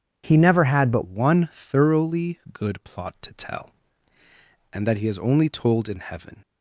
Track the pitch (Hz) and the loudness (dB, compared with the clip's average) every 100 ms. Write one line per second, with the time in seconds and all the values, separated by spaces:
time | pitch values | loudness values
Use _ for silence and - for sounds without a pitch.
0 | _ _ - 156 170 180 139 143 131 113 | _ _ 2 6 6 4 2 2 2 0
1 | 92 95 135 175 165 - - 135 151 156 | -4 -2 2 2 0 -8 -4 2 2 2
2 | 160 170 170 170 - - 104 95 - - | 0 -4 -6 -10 -16 -6 -6 -6 -12 -12
3 | 90 - - - - - - _ _ _ | -12 -12 -18 -12 -10 -10 -14 _ _ _
4 | _ _ _ _ _ _ _ 101 104 104 | _ _ _ _ _ _ _ -4 -2 0
5 | 110 95 107 143 156 - 120 113 107 95 | -2 -4 0 2 0 0 0 0 -2 -10
6 | - 85 - - _ _ | -12 -14 -16 -20 _ _